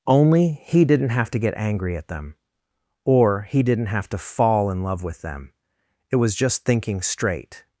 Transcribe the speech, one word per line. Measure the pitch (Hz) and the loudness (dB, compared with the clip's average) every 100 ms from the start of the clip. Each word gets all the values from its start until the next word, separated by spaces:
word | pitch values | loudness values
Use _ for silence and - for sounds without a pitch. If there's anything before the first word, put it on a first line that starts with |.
| - | 2
Only | 139 151 165 175 147 | 4 6 4 2 -2
he | - 170 | 0 2
didn't | 147 147 135 | 4 2 2
have | 123 113 | -2 -2
to | 117 | -2
get | 107 | -4
angry | - 107 104 92 | -2 -4 -2 -4
at | 85 - | -6 -8
them. | 80 73 - _ _ _ _ _ _ | -10 -10 -16 _ _ _ _ _ _
Or | - 131 110 101 | 2 4 4 2
he | 101 139 | -2 0
didn't | 123 117 110 | 2 0 -2
have | 107 - | -4 -4
to | 98 | -8
fall | - - 113 110 101 | -8 0 2 2 0
in | 92 | -2
love | 95 92 | -4 -4
with | 87 82 | -6 -8
them. | 82 69 69 _ _ _ _ _ _ | -10 -12 -14 _ _ _ _ _ _
It | 131 | 0
was | 117 | 0
just | - 131 - | 0 -2 -2
thinking | - 120 107 95 | -2 -2 -2 -6
straight. | - - 110 82 - - _ _ | -6 -4 -4 -4 -10 -20 _ _